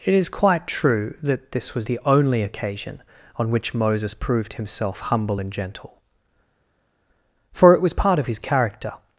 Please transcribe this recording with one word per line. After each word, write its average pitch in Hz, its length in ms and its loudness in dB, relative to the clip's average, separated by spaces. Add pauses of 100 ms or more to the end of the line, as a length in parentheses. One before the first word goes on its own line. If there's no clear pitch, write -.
It 190 120 2
is 190 140 2
quite 180 360 0
true 110 560 0
that 139 300 -4
this - 240 -6
was 113 120 -4
the 117 200 -4
only 135 380 4
occasion 101 580 -8 (360)
on 113 140 -2
which 117 220 -2
Moses 107 400 0
proved 117 400 -2
himself 101 460 -6
humble 107 400 -2
and 95 140 -6
gentle, - 500 -10 (1500)
for 175 200 8
it 175 80 6
was 180 120 0
part 190 260 2
of 127 80 -2
his 117 140 -4
character. 120 540 -2 (240)